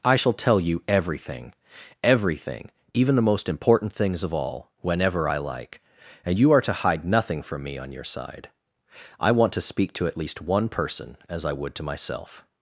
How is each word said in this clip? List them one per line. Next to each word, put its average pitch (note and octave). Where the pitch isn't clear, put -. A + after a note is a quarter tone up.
I C3
shall B2+
tell A2
you E2+
everything, D#2
everything, F#2
even B2+
the B2
most G#2+
important G#2+
things F#2
of E2
all, C2+
whenever F2+
I D2+
like, B1+
and F2+
you C#3+
are C3+
to -
hide E2
nothing F2+
from C#2
me C#2
on C2
your C2
side. -
I G#2+
want A#2
to F#2
speak -
to F2
at E2
least D#2
one G2
person, C2
as E2
I D2
would C#2
to D#2
myself. -